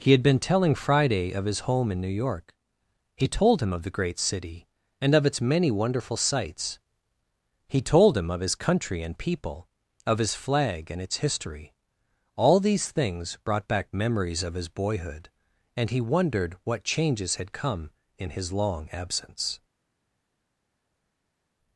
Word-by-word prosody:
He 135 - +7
had 130 -2 +6
been 140 -2 +6
telling 180 -1 +3
Friday 130 -11 +2
of 100 +1 -4
his 105 -1 -3
home 125 -3 +1
in 90 -1 -4
New 95 +1 -4
York. 110 -7 -4 0.6
He 135 - +1
told 225 - +4
him 95 - -1
of 85 -1 -5
the 95 - -8
great 90 -3 -2
city, 85 -3 -3 0.3
and 140 +2 +3
of 150 -2 +7
its - - 0
many 155 +8 +3
wonderful 115 +1 -2
sights. - - -1 0.9
He 135 -3 0
told 165 - +7
him 85 +1 -2
of 90 0 -4
his 95 0 +1
country 105 - -1
and 80 +1 -8
people, 90 - -6 0.4
of 115 - +3
his 110 -4 +1
flag 130 - -1
and 85 - -8
its 95 +1 -3
history. 75 - -4 0.6
All 170 +6 +7
these 205 -1 +1
things 90 - -3
brought 105 -1 -2
back 100 -4 -2
memories 95 -5 -1
of 85 -1 -6
his 90 -2 -6
boyhood 85 -4 -5 0.5
and 115 -2 -1
he 125 +1 0
wondered 115 - 0
what 115 0 -4
changes 125 - 0
had 95 +2 -9
come 90 - -5 0.3
in - - -8
his 95 -2 -6
long 95 -6 -3
absence. 90 +1 -4
105 Hz, 160 wpm, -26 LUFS, 90-135 Hz, 0.9 s, He